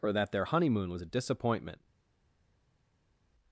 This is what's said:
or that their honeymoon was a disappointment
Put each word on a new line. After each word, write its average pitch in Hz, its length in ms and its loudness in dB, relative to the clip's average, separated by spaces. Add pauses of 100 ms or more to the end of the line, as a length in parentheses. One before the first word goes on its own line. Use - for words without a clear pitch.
or 107 120 0
that 104 180 2
their 98 140 0
honeymoon 110 500 2
was 87 120 -6
a 87 60 -8
disappointment 113 760 -2 (1700)